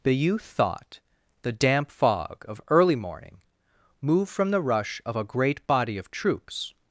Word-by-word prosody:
The 130 -1 +4
youth 175 +11 +1
thought - - -3 0.4
the 120 - -2
damp 135 +5 +2
fog - - 0
of 105 0 -11
early 170 +1 +7
morning 115 -5 -11 0.6
moved 175 +8 +2
from 195 -1 0
the 200 -2 +1
rush 110 -6 -1
of 115 0 -6
a 110 - -1
great 130 +6 -1
body 115 -6 +1
of 95 - -14
troops. - - -4
135 Hz, 165 wpm, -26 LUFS, 115-170 Hz, 0.6 s, early